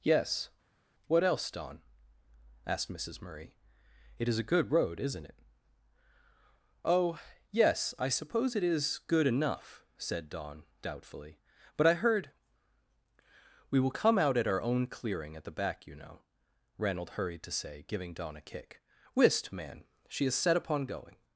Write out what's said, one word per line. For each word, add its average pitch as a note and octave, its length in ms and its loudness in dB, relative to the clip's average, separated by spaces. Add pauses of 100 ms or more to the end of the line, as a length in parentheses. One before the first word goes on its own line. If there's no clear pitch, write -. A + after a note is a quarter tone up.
"Yes, - 480 2 (580)
what E3 160 4
else, F3 260 0
Don?" C#2+ 320 -10 (840)
asked - 240 -2
Missus E2+ 320 -8
Murray. D#2+ 340 -12 (640)
"It A2+ 100 0
is A2+ 100 2
a A2 140 -2
good D3+ 180 2
road, A#2 300 2
isn't B2+ 260 -4
it?" - 140 -16 (1500)
"Oh, F3 360 2 (320)
yes, G3+ 460 4
I C3 100 0
suppose A#3 480 0
it F#3 80 2
is D#3+ 440 0
good D#3+ 180 4
enough," B2+ 580 0 (140)
said E2 320 -6
Don, D2+ 340 -10 (160)
doubtfully, D2 580 -10 (380)
"but D3+ 100 2
I E3+ 80 6
heard" G3+ 360 0 (1400)
"We C3+ 100 4
will C3 120 2
come A3 260 4
out C#3+ 200 4
at A2 100 2
our F#2+ 140 2
own B2 240 2
clearing E2 500 -6
at D#2+ 80 -12
the E2 140 -8
back, G2 280 -2
you - 100 -14
know," - 260 -16 (560)
Ranald F#2 320 -2
hurried F2 340 -4
to F2 80 -10
say, D2+ 360 -8
giving F2+ 260 -4
Don D#2+ 220 -6
a D2+ 60 -14
kick. - 400 -14 (320)
"Whist, - 380 4
man! D#2+ 320 -10 (240)
She - 160 -2
is C3 100 4
set E3+ 220 4
upon D3 300 0
going." G2 320 -10 (180)